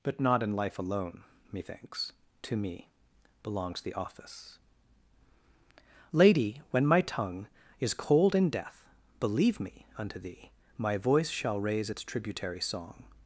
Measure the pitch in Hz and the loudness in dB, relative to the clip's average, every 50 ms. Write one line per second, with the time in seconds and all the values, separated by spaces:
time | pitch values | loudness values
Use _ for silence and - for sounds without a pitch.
0 | _ 143 135 - 135 127 123 117 113 104 104 101 104 98 - - 92 92 101 101 | _ -4 -2 2 4 4 4 4 4 2 0 0 0 -2 -2 -6 -4 -2 -2 -2
1 | 92 85 - - - _ _ _ _ - - 95 - - - - - - - - | -2 -4 -8 -14 -20 _ _ _ _ -10 -10 -10 -8 -10 -12 -14 -14 -14 -10 -8
2 | - - - _ _ _ _ _ - - 120 107 101 92 87 - - _ _ _ | -8 -10 -10 _ _ _ _ _ -6 -4 -2 -2 -2 -4 -6 -10 -16 _ _ _
3 | _ _ _ _ _ _ _ _ - 113 104 98 90 90 87 - - 98 - 95 | _ _ _ _ _ _ _ _ -8 -4 -4 -2 -4 -4 -6 -6 -8 -6 -6 -6
4 | 90 - - - - - - - - - - _ _ _ _ _ _ _ _ _ | -8 -8 -10 -18 -20 -18 -18 -18 -18 -20 -20 _ _ _ _ _ _ _ _ _
5 | _ _ _ _ _ _ _ _ _ _ _ _ _ _ _ - _ _ - - | _ _ _ _ _ _ _ _ _ _ _ _ _ _ _ -20 _ _ -20 -20
6 | - _ - 151 180 208 202 151 113 104 117 143 - _ - 127 139 147 160 180 | -14 _ 4 8 8 8 8 6 2 0 -4 -10 -10 _ 0 2 4 6 4 4
7 | 180 - - - 110 92 90 92 104 - _ _ _ - _ _ 131 113 - - | 4 0 -4 -4 -4 -4 -4 -10 -12 -14 _ _ _ -20 _ _ -4 -4 -4 -6
8 | - - 147 151 180 196 - 190 190 165 113 98 - - - - _ - - _ | 2 4 4 6 6 4 4 4 2 2 0 -4 -8 -10 -18 -20 _ -20 -20 _
9 | _ _ _ _ 127 107 101 123 190 240 208 - 104 - - - - _ - - | _ _ _ _ -2 0 2 4 2 2 2 0 -8 -10 -10 -16 -20 _ -10 -8
10 | 107 98 - 95 98 92 87 - - - _ _ _ _ _ - 110 107 104 101 | -8 -8 -8 -10 -12 -12 -12 -14 -20 -20 _ _ _ _ _ -4 -2 -2 -2 0
11 | 101 123 139 156 165 - - - - 120 104 101 101 104 107 107 107 104 107 - | 2 4 4 4 2 0 -6 -4 -2 -2 -2 0 0 0 0 0 -2 -4 -6 -8
12 | - - - 123 104 107 98 - - 90 87 90 - - - 92 85 85 - - | -10 -6 -6 -6 -4 -4 -6 -6 -6 -6 -6 -6 -6 -6 -6 -8 -10 -12 -16 -20
13 | - - - - - | -20 -20 -20 -20 -20